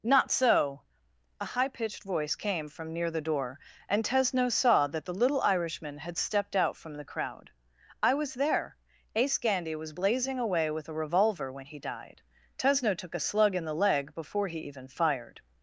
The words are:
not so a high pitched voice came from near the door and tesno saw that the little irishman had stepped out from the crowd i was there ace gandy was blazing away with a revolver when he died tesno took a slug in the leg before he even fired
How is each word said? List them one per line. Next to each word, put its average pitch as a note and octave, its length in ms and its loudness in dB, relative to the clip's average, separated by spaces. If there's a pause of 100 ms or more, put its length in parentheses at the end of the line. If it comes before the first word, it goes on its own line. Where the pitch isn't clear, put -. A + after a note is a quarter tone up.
not B3+ 280 4
so D#3+ 500 2 (580)
a G3+ 60 -2
high B3 220 -2
pitched A3+ 340 -6
voice D#3 320 -2
came E3 360 -4
from D#3+ 220 -8
near E3+ 200 -2
the D#3+ 100 -2
door C#3+ 380 -2 (280)
and G#3+ 160 0
tesno B3+ 480 2
saw F#3 360 4
that D#3 180 -4
the F3+ 80 -4
little B3+ 280 2
irishman E3 580 -2
had E3 180 -6
stepped - 380 -2
out F3 200 2
from D3+ 200 -10
the D3 100 -8
crowd C3+ 460 -6 (500)
i B3 140 4
was D4 180 -2
there A#3+ 440 0 (360)
ace B3+ 240 0
gandy F3 380 0
was D#3 180 -8
blazing A#3+ 480 0
away F3 320 2
with D3+ 160 -4
a D#3+ 60 -8
revolver D#3 580 2
when C3+ 160 -10
he D3 140 -12
died A#2 420 -10 (340)
tesno B3+ 400 2
took - 180 -10
a D#3 120 -2
slug G#3 300 4
in E3 80 0
the D#3 100 -2
leg D3+ 400 2
before G3 320 -2
he D#3+ 220 -6
even C3+ 180 -12
fired C3+ 540 -2 (220)